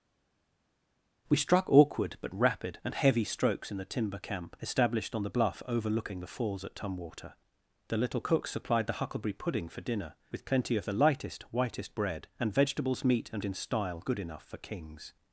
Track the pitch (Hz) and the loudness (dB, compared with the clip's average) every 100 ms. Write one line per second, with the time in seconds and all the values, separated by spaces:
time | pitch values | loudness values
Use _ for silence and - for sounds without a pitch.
0 | _ _ _ _ _ _ _ _ _ _ | _ _ _ _ _ _ _ _ _ _
1 | _ _ _ 143 - 180 - 135 143 - | _ _ _ 0 4 2 8 8 8 4
2 | 95 - - 95 123 - 95 - - - | -4 -4 -8 2 2 2 -6 -6 -6 2
3 | 139 113 104 - 120 95 - 98 92 131 | 4 4 -2 0 0 0 -4 -8 -4 -2
4 | 107 98 - 95 87 - - - 120 113 | -2 -4 -6 -6 -6 -10 -4 2 2 2
5 | - 110 101 123 107 - - 120 107 110 | -2 -4 -2 2 2 0 -4 -2 0 -2
6 | - 95 87 - 113 98 95 - 104 90 | -4 -8 -8 -4 -4 -4 -8 -8 -6 -6
7 | 82 - 80 - _ _ _ _ _ 110 | -8 -10 -16 -16 _ _ _ _ _ -2
8 | 123 123 - 160 - - - 117 110 - | 0 -2 2 0 0 -8 0 2 2 -2
9 | 131 110 104 - - 127 85 - 92 113 | -4 -2 -4 -4 -4 -4 -4 -6 -4 -2
10 | 82 - _ - - 131 - 110 101 101 | -4 -12 _ -10 0 0 2 0 0 4
11 | 151 139 87 - - 117 123 - - - | 4 4 -6 -10 -6 -2 -2 -4 -8 -2
12 | 98 80 - _ 113 117 143 - 131 127 | -2 -2 -10 _ 0 4 2 2 0 2
13 | 127 123 - 110 101 92 - 117 98 85 | 4 2 0 -4 -2 -4 -2 -2 -2 -4
14 | - 107 85 78 - - - 98 80 78 | -2 -2 -4 -8 -10 -12 -8 -8 -8 -12
15 | - _ _ | -16 _ _